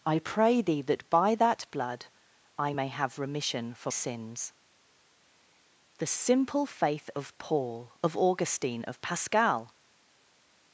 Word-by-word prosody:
I 155 Hz, 0 st, +3 dB
pray 225 Hz, +8 st, +4 dB
thee 165 Hz, -8 st, 0 dB
that -, -, -1 dB
by 190 Hz, +7 st, +6 dB
that 230 Hz, 0 st, +3 dB
blood 125 Hz, -4 st, -5 dB, 0.5 s
I 145 Hz, -1 st, 0 dB
may 135 Hz, -2 st, -2 dB
have 135 Hz, 0 st, -3 dB
remission 135 Hz, -4 st, -3 dB
for 135 Hz, -, -6 dB
sins." 120 Hz, -3 st, -4 dB, 1.5 s
The -, -, -2 dB
simple 265 Hz, +3 st, +3 dB
faith 150 Hz, -, -2 dB
of 140 Hz, -1 st, -8 dB
Paul, 120 Hz, -6 st, -3 dB
of 170 Hz, -1 st, 0 dB
Augustine, 175 Hz, -10 st, +1 dB
of 125 Hz, -, -10 dB
Pascal! 175 Hz, -, +1 dB
145 Hz, 125 wpm, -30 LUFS, 125-185 Hz, 1.5 s, by